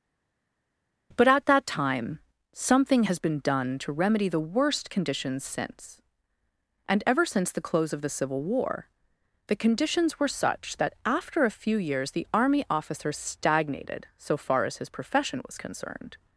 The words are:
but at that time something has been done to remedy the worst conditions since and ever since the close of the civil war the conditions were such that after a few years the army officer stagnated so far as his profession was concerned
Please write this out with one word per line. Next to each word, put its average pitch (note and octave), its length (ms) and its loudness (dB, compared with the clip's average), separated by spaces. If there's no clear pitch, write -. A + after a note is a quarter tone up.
but A#3+ 120 6
at C4+ 180 4
that C#4 200 4
time C3+ 540 -2
something C4 500 4
has F#3 180 2
been D#3 200 -2
done C3 400 -2
to - 120 -6
remedy G3 380 0
the E3 160 0
worst C4 460 -2
conditions C#3 520 -2
since - 580 -10
and G3+ 200 0
ever C4+ 180 4
since F#3 260 -2
the - 140 -6
close D#3+ 280 0
of D3 80 -6
the C#3+ 80 -4
civil C3+ 340 -4
war - 460 -4
the - 80 0
conditions D4+ 640 0
were C#4+ 80 2
such - 500 -2
that D3 160 0
after D4 400 2
a G#3+ 60 2
few A3 260 -2
years C#3 340 -2
the - 200 -4
army C#4 380 4
officer D#3 420 -2
stagnated - 960 -2
so - 200 -2
far B2+ 280 2
as B2 120 -4
his B2 120 -8
profession - 560 -2
was - 120 -14
concerned - 640 -12